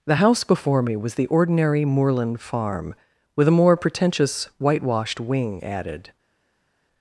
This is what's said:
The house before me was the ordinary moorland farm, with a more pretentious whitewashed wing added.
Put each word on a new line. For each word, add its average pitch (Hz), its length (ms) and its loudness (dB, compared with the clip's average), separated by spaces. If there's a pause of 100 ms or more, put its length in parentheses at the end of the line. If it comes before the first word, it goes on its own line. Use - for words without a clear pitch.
The 151 80 2
house 208 320 2
before 143 360 2
me 120 140 -2
was 107 200 -6
the 131 120 0
ordinary 160 580 2
moorland 135 560 0
farm, 101 540 -6 (400)
with 147 140 4
a 170 80 6
more 175 180 6
pretentious 165 760 -2 (120)
whitewashed 131 580 -2
wing 117 420 -4
added. 90 520 -10 (880)